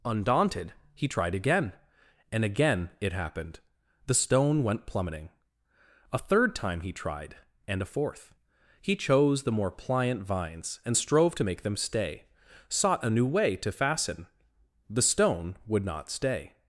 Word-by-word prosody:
Undaunted, 120 - +1 0.2
he 145 0 -2
tried 90 -9 -1
again, 95 - +2 0.6
and 110 0 0
again 105 - +2
it 100 -3 -2
happened 80 -3 -7 0.5
the 130 - +2
stone 140 +4 +5
went 110 0 -2
plummeting. 80 -4 -6 0.8
A - - 0
third 220 +3 +3
time 90 -6 -4
he 95 0 -7
tried, 75 0 -8 0.3
and 100 -1 -2
a - - -6
fourth. - - -5 0.5
He 195 - +1
chose 140 -6 +4
the 120 - -1
more 105 -4 -1
pliant 125 -2 -1
vines 90 -4 -5
and 120 -1 +2
strove 155 +8 +5
to - - 0
make 90 -4 -2
them 105 -1 -3
stay, - - -3 0.4
sought - - +3
a - - 0
new 115 +2 +3
way 150 - +2
to 100 +3 -4
fasten. 135 - -1 0.6
The - - -1
stone 85 +3 +3
would 105 -3 0
not 95 - -7
stay. - - -3
105 Hz, 155 wpm, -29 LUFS, 90-135 Hz, 0.8 s, stone